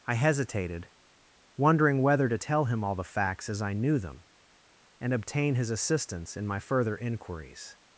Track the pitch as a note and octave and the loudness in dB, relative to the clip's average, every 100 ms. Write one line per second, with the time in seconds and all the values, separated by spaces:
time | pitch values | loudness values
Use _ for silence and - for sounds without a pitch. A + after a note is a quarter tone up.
0 | - A#2 D3+ C#3+ B2+ G#2 F2+ E2+ E2+ _ | -2 2 2 2 0 -2 -4 -6 -10 _
1 | _ _ _ _ _ - C#3+ D#3+ D3+ C#3 | _ _ _ _ _ 2 4 6 4 4
2 | C3+ C#3+ C3 A2+ - D3+ C3 A#2 G2+ F#2+ | 4 4 4 0 0 2 2 0 0 -2
3 | F#2 - F#2+ F#2+ - G#2 G#2 G2+ C3 D3 | -4 -2 -2 -2 -6 -4 -2 0 2 0
4 | F2 C2 - _ _ _ _ _ _ _ | -2 -12 -20 _ _ _ _ _ _ _
5 | B2 B2 - C#3+ D3 B2+ A2+ A2 - D#3 | -2 -2 -2 -2 0 2 0 -2 0 -2
6 | - F2 E2+ - G#2 G2 - C3 A2 G#2+ | -2 -8 -8 -6 -4 -4 0 0 0 -2
7 | A#2+ A2+ - E2 C#2 C#2 - - _ | -4 -6 -6 -10 -10 -16 -18 -20 _